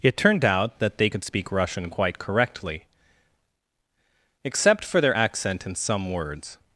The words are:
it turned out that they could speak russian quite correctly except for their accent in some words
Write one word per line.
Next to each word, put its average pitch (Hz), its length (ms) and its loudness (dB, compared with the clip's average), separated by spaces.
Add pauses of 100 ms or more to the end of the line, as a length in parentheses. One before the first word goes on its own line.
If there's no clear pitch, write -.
it 131 160 4
turned 202 260 4
out 101 360 0
that 107 180 -2
they 107 120 2
could 101 180 -4
speak - 260 -6
russian 92 400 -2
quite 90 280 -2
correctly 98 640 -2 (1600)
except 202 400 2
for 180 160 2
their 139 160 2
accent 107 500 -2
in 92 80 -6
some 95 380 -4
words 76 460 -8 (160)